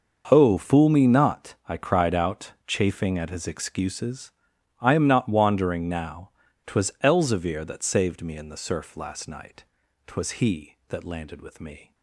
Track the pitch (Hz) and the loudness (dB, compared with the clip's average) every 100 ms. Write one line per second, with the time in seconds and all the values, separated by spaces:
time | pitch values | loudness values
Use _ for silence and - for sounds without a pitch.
0 | _ _ - 147 131 90 - 139 156 151 | _ _ 4 6 8 4 4 6 6 6
1 | 127 123 143 - - - - 80 - 92 | 6 6 4 0 -16 -20 -10 -10 0 2
2 | 85 87 85 101 - _ - - 101 - | 2 2 0 -4 -16 _ -10 0 0 0
3 | 98 90 82 87 87 82 - - 92 - | -4 -2 -4 -8 -8 -8 -8 -4 -4 -4
4 | 120 127 - _ _ _ _ _ 123 160 | -8 -10 -16 _ _ _ _ _ 2 4
5 | 143 127 - 107 104 101 92 87 87 87 | 4 2 2 2 2 2 0 -2 -4 -6
6 | 80 82 92 _ _ _ - - 98 _ | -6 -12 -18 _ _ _ -4 -2 -2 _
7 | 139 175 147 101 85 76 80 - - 107 | 2 2 0 -2 -2 -6 -8 -8 -2 0
8 | 92 85 85 76 76 82 - 85 - - | 0 -4 -10 -10 -14 -14 -6 -8 -8 -14
9 | 76 - - 73 - - _ _ _ _ | -12 -12 -14 -14 -18 -20 _ _ _ _
10 | - - 82 - 120 80 73 _ _ 82 | -10 -8 -8 -2 -2 -2 -10 _ _ -12
11 | 85 82 76 73 - - 80 73 _ _ | -10 -10 -10 -16 -18 -16 -16 -16 _ _